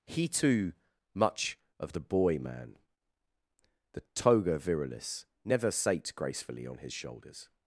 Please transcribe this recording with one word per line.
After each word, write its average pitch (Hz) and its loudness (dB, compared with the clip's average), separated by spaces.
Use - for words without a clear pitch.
He 165 -2
too 113 4
much - 2
of 78 -8
the 87 -2
boy 90 2
man. 62 -10
The - -10
toga 95 4
virilis 71 -4
never 120 2
sate - -2
gracefully 62 -6
on 64 -10
his 65 -12
shoulders. - -14